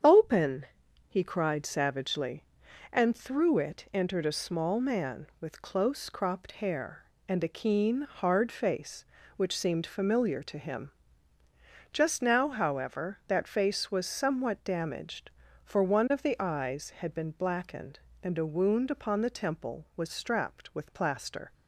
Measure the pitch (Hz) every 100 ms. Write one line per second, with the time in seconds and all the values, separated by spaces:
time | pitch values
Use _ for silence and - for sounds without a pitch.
0 | 294 403 440 202 147 135 - _ _ _
1 | _ 202 175 180 156 151 - 156 143 135
2 | 131 147 127 - _ _ - - - -
3 | 233 233 - 269 339 233 147 - - 196
4 | 180 180 151 151 - 170 160 214 262 220
5 | 139 120 147 _ 156 - - 190 220 285
6 | - - 185 185 - - 208 151 117 -
7 | - _ - 185 165 - 220 208 214 254
8 | 285 - 180 185 233 - 202 139 147 -
9 | - - - - 185 - 185 165 165 -
10 | 196 233 226 131 - 147 165 127 139 _
11 | _ _ _ _ _ _ - - - -
12 | 320 - 240 240 285 240 165 139 127 135
13 | 170 208 - 190 - 220 196 202 - 190
14 | 180 - 277 262 254 202 - 175 165 -
15 | - - - - - - - 202 185 208
16 | 247 277 294 - 185 151 131 139 - -
17 | 175 - 160 151 185 180 180 - 135 143
18 | - - 180 165 160 156 190 220 262 294
19 | - 208 240 - 185 165 117 135 - -
20 | 165 - - 226 120 - - - - -
21 | 170 131 - - - _